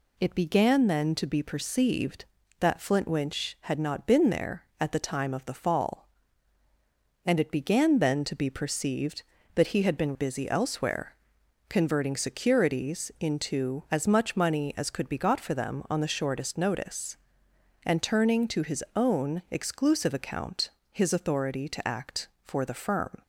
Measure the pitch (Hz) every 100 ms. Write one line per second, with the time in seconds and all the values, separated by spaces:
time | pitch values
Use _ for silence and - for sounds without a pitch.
0 | _ _ 175 - 165 196 226 277 226 151
1 | 151 160 147 151 143 147 - - 254 -
2 | 120 - - _ _ _ 175 - - 196
3 | - 160 143 - - - - 151 156 143
4 | - 262 302 - 87 - _ _ 156 156
5 | - 143 139 131 131 131 175 165 104 -
6 | _ _ _ _ _ _ _ _ _ _
7 | _ _ 180 170 147 151 - 220 320 277
8 | 143 139 147 151 139 - 143 - 147 127
9 | 143 - _ _ _ - 196 202 190 147
10 | 151 135 139 127 135 165 247 - 120 -
11 | - _ _ _ _ _ _ 175 165 151
12 | 135 139 - - 240 262 160 131 131 170
13 | - - 160 147 - 139 131 135 - 156
14 | 208 214 226 - 170 151 143 - - -
15 | 135 143 185 269 - 135 104 135 - 156
16 | 151 - 143 127 127 - 190 185 - -
17 | - - _ _ _ _ _ _ - 165
18 | - 220 226 226 233 - 156 147 - 202
19 | 254 165 139 165 - - - - 285 311
20 | 170 139 - - 65 - - _ _ -
21 | 180 175 - 139 135 131 143 - - 117
22 | - - - _ - 139 131 123 - 196
23 | - -